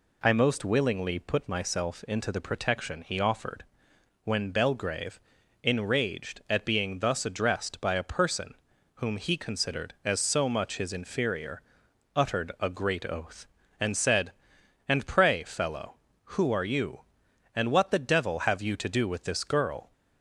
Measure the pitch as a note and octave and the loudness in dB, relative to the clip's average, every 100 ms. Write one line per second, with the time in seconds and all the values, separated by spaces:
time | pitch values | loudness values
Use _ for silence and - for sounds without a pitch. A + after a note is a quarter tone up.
0 | _ _ A#2 A2+ C3+ - F#2+ A#2+ C3+ G2 | _ _ 4 6 4 2 0 2 2 0
1 | F#2 F2 - D3 - F2+ F#2 F#2 F2 - | -2 -4 -2 -2 0 -4 -2 -2 -2 -6
2 | - A2 G#2+ F#2+ - - - A#2 - D#2+ | -6 -4 -2 -6 -6 -2 0 -2 -4 -10
3 | - F#2 G2+ A2 - - - _ _ _ | -6 0 2 0 -6 -12 -18 _ _ _
4 | _ _ - G#2+ G2 G2+ B2+ C3 F#2 E2 | _ _ -2 -2 0 2 2 2 -4 -4
5 | F2 - _ _ _ _ A#2+ A#2+ G2+ C3 | -8 -12 _ _ _ _ 0 2 2 2
6 | G#2+ - - - - G#2+ - A2 G2 F#2 | 0 -6 -12 -14 -2 0 2 0 0 0
7 | A2+ C3 A2+ F#2 A2+ F#2+ - - G2+ F#2 | 0 0 -4 0 2 2 -4 -4 0 0
8 | - - F3+ - - - _ _ _ - | -2 0 0 0 -8 -16 _ _ _ -6
9 | A#2 G#2 - E3+ - G2+ - E2 E2+ - | -4 -4 -2 -4 -2 -4 -4 -4 -10 -6
10 | G#2 G2 - D3+ C3+ A#2 F#2+ - F#2 F2+ | -2 0 2 2 2 2 -2 -2 -4 -4
11 | F2+ - A#2 E2 D2+ D2+ _ _ _ _ | -6 -2 -2 -2 -6 -12 _ _ _ _
12 | _ - C#3 F#2+ F#2 - F#2+ F2+ G2 F#2 | _ 0 2 0 -4 -2 -4 0 -2 -2
13 | - E2 D#2+ - - _ _ _ G#2+ G2+ | -4 -6 -8 -18 -20 _ _ _ 0 2
14 | - G#2+ F2 _ _ _ _ _ - C#3 | 4 4 2 _ _ _ _ _ 0 0
15 | - - F3+ F#2+ - - E2 D2 - - | 2 4 6 4 -4 -2 -2 -2 -10 -16
16 | _ _ - - D#3 G#2+ F#2 C#3 F#2+ - | _ _ -6 0 2 2 0 -2 -2 -6
17 | _ _ _ _ _ - A#2 D#3+ F#3+ F#3 | _ _ _ _ _ -2 2 2 4 0
18 | B2+ D#3+ A#2 E2 - F#2+ G#2 G#2 G2+ A2+ | 2 2 2 0 2 2 -2 -2 -2 0
19 | G#2+ F2 - F2+ - D3 A2 C#2+ - _ | 0 -2 -4 -6 0 0 0 -6 -12 _
20 | _ _ | _ _